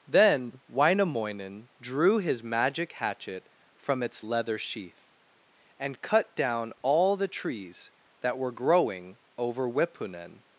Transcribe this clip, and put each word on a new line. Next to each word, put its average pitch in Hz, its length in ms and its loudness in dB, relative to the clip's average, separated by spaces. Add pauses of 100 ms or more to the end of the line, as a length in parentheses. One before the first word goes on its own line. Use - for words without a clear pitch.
Then 139 600 4
Wainamoinen 117 1000 0 (100)
drew 147 380 2
his 147 260 -2
magic 127 500 -2
hatchet 101 560 -6 (260)
from 127 260 -2
its 120 220 -6
leather 113 360 -2
sheath, - 540 -10 (680)
and 139 240 -6
cut - 340 2
down 117 360 0 (100)
all 175 340 4
the 190 120 -2
trees 107 640 -8 (300)
that 123 160 -2
were 127 140 -2
growing 117 680 2 (200)
over 123 300 -2
Wipunen. 98 760 -4 (140)